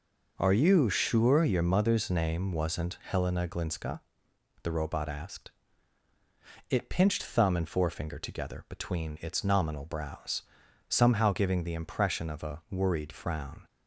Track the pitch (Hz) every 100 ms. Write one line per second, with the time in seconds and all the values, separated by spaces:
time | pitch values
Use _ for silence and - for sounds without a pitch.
0 | _ _ _ - 95 101 165 196 117 -
1 | - 117 117 147 160 90 87 95 107 113
2 | - 87 80 82 95 85 80 - 85 -
3 | - 95 90 90 85 87 82 - - 156
4 | _ _ _ _ _ _ 85 80 78 78
5 | 76 73 85 - - _ _ _ _ _
6 | _ _ _ _ - - _ 127 - -
7 | 196 - - - 101 90 82 92 87 -
8 | 78 71 - - 67 69 - - - 87
9 | 80 76 85 - 98 98 80 76 71 78
10 | 73 - - - _ _ _ _ _ -
11 | 120 107 110 95 95 90 85 82 80 -
12 | 98 - 82 76 78 73 _ 92 95 82
13 | 76 - 90 78 69 76 - _